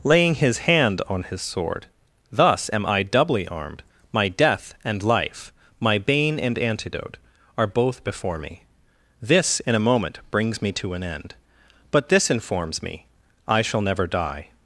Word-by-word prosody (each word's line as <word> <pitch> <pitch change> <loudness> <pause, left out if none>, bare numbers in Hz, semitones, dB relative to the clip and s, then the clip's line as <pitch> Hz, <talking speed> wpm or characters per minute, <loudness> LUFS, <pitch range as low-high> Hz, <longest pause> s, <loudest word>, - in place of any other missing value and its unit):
(Laying 165 +3 +6
his 130 -6 +2
hand 145 - +4
on 95 -2 -4
his 90 0 -9
sword.) - - -5 0.5
Thus - - +4
am 105 -2 -1
I 100 -2 +2
doubly 100 - +2
armed: - - -10 0.3
my 100 -3 +2
death 90 - +2
and 105 -3 -4
life, 115 0 -1 0.3
My 110 -2 +2
bane 145 +7 +2
and 120 -2 -2
antidote, 115 -2 -4 0.4
are 110 - +1
both 125 +5 -1
before 90 -4 -5
me: 75 - -13 0.6
This - - +4
in 115 - 0
a 110 +1 +1
moment 120 -5 +1
brings 110 +2 -1
me 105 -2 -2
to 95 -1 -5
an 90 - -7
end; 85 -5 -9 0.6
But 150 -1 +2
this 195 +1 +5
informs 90 -8 -3
me - - -11 0.4
I 110 0 +4
shall 110 0 -1
never 95 -2 -1
die. 80 -5 -5
110 Hz, 165 wpm, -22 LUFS, 95-120 Hz, 0.6 s, Laying